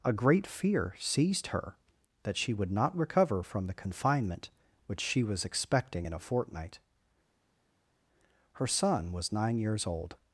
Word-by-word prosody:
A 125 - +3
great 135 - +5
fear 140 - 0
seized 175 +6 +2
her - - -5 0.5
that - - -4
she 120 - +1
would 100 -3 -2
not 110 - +1
recover 160 - +3
from 95 0 -5
the 95 - -6
confinement 95 - -1 0.4
which - - -5
she 130 - +2
was 105 -6 -1
expecting 85 -1 0
in 85 - -7
a 80 - -7
fortnight. 115 -10 -4 1.7
Her - - -2
son 85 +2 +2
was 90 -1 -3
nine 110 +2 0
years 110 -2 -1
old. 85 -2 -6
105 Hz, 150 wpm, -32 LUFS, 90-130 Hz, 1.7 s, great